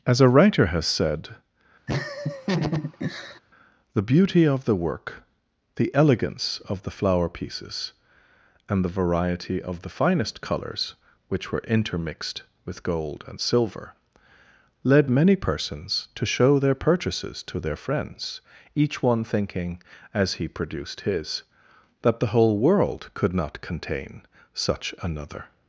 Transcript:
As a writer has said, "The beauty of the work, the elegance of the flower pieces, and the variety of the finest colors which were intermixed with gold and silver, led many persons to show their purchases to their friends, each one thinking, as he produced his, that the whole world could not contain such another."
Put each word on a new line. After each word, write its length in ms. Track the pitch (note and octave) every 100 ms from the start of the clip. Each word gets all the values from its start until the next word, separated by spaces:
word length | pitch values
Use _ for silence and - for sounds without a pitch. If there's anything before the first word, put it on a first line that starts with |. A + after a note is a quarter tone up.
As 160 | - B2
a 100 | C3
writer 380 | C3 G3+ G#3 F#2+
has 200 | E2+ -
said, 480 | - E2 D2+ - - _ _ _ _ - C#3 - - D3+ - - F3+ D3+ D#3 D3+ _ F#3 - - - _ _ _ _ _
"The 80 | A2
beauty 440 | G#2 D3 F#3+ F3 D#3
of 160 | C3+
the 140 | C3 G2
work, 480 | E2 C2+ - - _ _ _ _ _
the 180 | - A#2+
elegance 680 | C#3+ D3+ B2 D2+ - - - -
of 140 | G2
the 80 | -
flower 360 | - G2+ F2+ E2+
pieces, 640 | - D2 - - - - _ _ _ _ _ _ _ -
and 160 | G2+
the 100 | F2+
variety 680 | F#2+ F2+ E2+ F2+ F2+ - F#2
of 200 | - F2
the 80 | F2
finest 560 | - D3+ F#3 G#2+ -
colors 540 | - E2 - - - - _ _ _
which 220 | F#2+ -
were 120 | -
intermixed 800 | - A2 G#2 F2 D#2+ - - - - _ -
with 160 | F2+
gold 420 | - E2+ D2+ D2 -
and 140 | G2+
silver, 540 | - A#2+ A2 - - _ _ _ _ _ _ _ _ _
led 280 | B2+ C#3+ C3
many 280 | B2 F3 F#3+
persons 720 | - D2 - D2+ F#2 - - -
to 100 | A2
show 340 | - B2+ C#3+
their 160 | C3+ C3+
purchases 680 | - F3 - - - -
to 140 | - F2+
their 200 | D#2 D2
friends, 640 | - C#3+ - - - - _ - - -
each 260 | D3 -
one 220 | B2+ A2+
thinking, 580 | A2+ G#2+ G2+ F#2+ F2 F2 _ - -
as 220 | G#2+ F#2
he 140 | - D#2+
produced 540 | - D#2+ D2 D2 -
his, 420 | G#2+ F2+ D#2 - _ _ _ _ _ _
that 160 | A#2 A2+
the 160 | A2
whole 240 | A#2 A2+ G#2
world 540 | C3+ G3 E2+ B1+ -
could 200 | - G2
not 280 | F2+ D2 -
contain 600 | - D#2+ - D2 - - _ _ _
such 380 | - - C#2+ - -
another." 460 | F2+ D2+ D2+ - - _